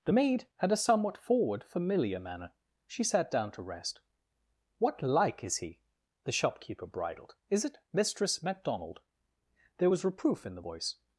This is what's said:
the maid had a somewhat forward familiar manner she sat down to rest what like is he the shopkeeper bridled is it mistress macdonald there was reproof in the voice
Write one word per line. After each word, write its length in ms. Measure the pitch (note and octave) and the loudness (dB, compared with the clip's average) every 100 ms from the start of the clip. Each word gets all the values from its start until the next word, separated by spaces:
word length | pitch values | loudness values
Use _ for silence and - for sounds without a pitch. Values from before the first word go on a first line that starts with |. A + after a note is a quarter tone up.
the 80 | - | 4
maid 360 | A3 C#4 B3+ - - | 4 4 2 -4 -4
had 140 | F#3 | 0
a 60 | G#3 | 2
somewhat 400 | - A3 G#3 - | 4 4 2 -4
forward 480 | - B3 C#3+ G#2 | 2 2 4 -2
familiar 560 | - F3+ F3 G3 A2 F#2 | -4 -4 0 2 2 -2
manner 320 | F2+ F2 F2+ _ _ _ _ | -6 -10 -10 _ _ _ _
she 160 | - | -4
sat 260 | A3+ F#3+ D#3+ | 2 2 2
down 220 | B2+ G#2 | 0 -2
to 100 | - | -6
rest 380 | F#2 E2+ - - _ _ _ _ _ _ _ _ | -10 -8 -8 -10 _ _ _ _ _ _ _ _
what 260 | B3 D4 | -2 0
like 400 | C3+ C#3+ F#3 - | 2 4 2 0
is 140 | F#2+ - | -6 -6
he 240 | E2+ - _ _ _ _ | -6 -12 _ _ _ _
the 80 | - | -4
shopkeeper 540 | - C3+ - - G#2 | 0 0 -2 -12 -10
bridled 500 | F2 - E2+ E2 - - _ | -8 -4 -4 -6 -16 -20 _
is 160 | G3+ | -2
it 140 | C#4+ - _ | -2 -8 _
mistress 500 | F3 G#3 - G3 - | -2 -2 -2 -2 -2
macdonald 600 | F3+ F#3 - G#2+ E2 - _ _ _ _ _ _ _ - | -4 -4 -4 -4 -6 -14 _ _ _ _ _ _ _ 0
there 120 | F3+ | 2
was 160 | F3+ | 4
reproof 420 | F#3+ F#3+ D#4 G#3+ - | 0 0 0 0 -4
in 80 | |
the 80 | F2+ | -10
voice 380 | F2 E2 - - _ | -10 -6 -8 -8 _